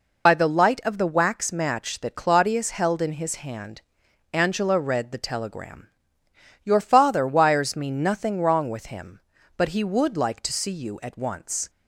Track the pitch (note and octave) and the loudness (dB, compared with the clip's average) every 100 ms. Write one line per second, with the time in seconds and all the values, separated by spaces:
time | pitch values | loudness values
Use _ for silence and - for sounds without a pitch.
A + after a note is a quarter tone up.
0 | _ _ - E3 D#3+ D#3 F#3 B3+ G#3+ G3+ | _ _ 4 4 2 4 4 4 -6 -2
1 | F3+ D#3+ E3+ A3 - E3+ D#3 A2+ - - | 0 2 0 -2 -8 -4 -2 -4 -6 -8
2 | A#2+ - - F3 F#3 A3+ A3 - E3+ E3 | -8 -6 2 4 4 -2 -4 -2 -2 0
3 | D#3+ D3+ E3 - C#3+ A2+ G#2 A2 _ _ | -4 -4 -8 -8 -10 -10 -12 -16 _ _
4 | _ _ _ D#3+ F3 F#3 G3 F#3+ C#3 B2 | _ _ _ 0 0 0 0 0 0 -2
5 | B2 B2+ - A#2+ A2 F#2 F2 - - _ | -2 -10 -6 -6 -6 -10 -16 -18 -20 _
6 | _ _ _ _ - _ - G#3 - B3+ | _ _ _ _ -20 _ 0 0 6 6
7 | C#4 F#3+ C3+ D3 D#3 D3 C#3 D3+ C#3+ C3+ | 6 2 2 4 6 4 0 -4 -4 -2
8 | E3+ G#3 A3 G3 E3 E3 C#3+ A2 - G#2 | -2 -2 -4 0 2 2 0 -8 -10 -14
9 | F2 F#2+ _ _ _ - E3+ G3 G3+ G#3 | -14 -20 _ _ _ -4 -2 -2 -2 0
10 | D4+ F#3 A#2 A2+ - - G3+ F3+ A#2 G#2 | 0 0 -2 -2 -6 -6 -6 -6 -8 -10
11 | B2 A2+ B2 F2+ - - - _ | -12 -8 -8 -8 -8 -8 -8 _